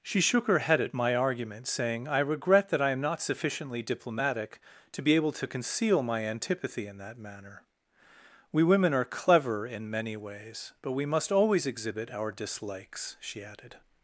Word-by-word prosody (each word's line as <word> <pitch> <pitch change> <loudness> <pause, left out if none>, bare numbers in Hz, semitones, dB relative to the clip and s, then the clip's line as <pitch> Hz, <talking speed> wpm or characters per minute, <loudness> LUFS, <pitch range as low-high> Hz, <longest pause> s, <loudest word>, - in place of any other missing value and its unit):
She 195 - 0
shook 240 +6 +4
her 190 -7 +5
head 160 +1 +4
at - - -4
my 120 0 +1
argument, 120 -2 -2
saying 120 -1 -2
"I 140 -3 0
regret 185 +7 +4
that 145 - +1
I 140 - +4
am 135 -1 -2
not 150 +3 -2
sufficiently 135 -6 -3
diplomatic 115 0 -4 0.3
to - - -7
be 150 +1 +6
able 155 -1 +3
to - - -5
conceal 175 - +1
my 115 -3 -3
antipathy 110 - -4
in 100 -1 -15
that 105 +4 -14
manner. 100 -2 -16 0.9
We 155 +1 +4
women 180 -3 +5
are 125 -1 +2
clever 125 - +3
in 110 -2 -9
many 110 0 -4
ways, 105 +1 -12
but 135 - -5
we 135 +2 -2
must 155 +5 -1
always 195 -4 +4
exhibit 115 -2 -5
our 110 +1 -5
dislikes," 100 -1 -8
she - - -10
added. - - -17
125 Hz, 180 wpm, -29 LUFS, 110-155 Hz, 0.9 s, be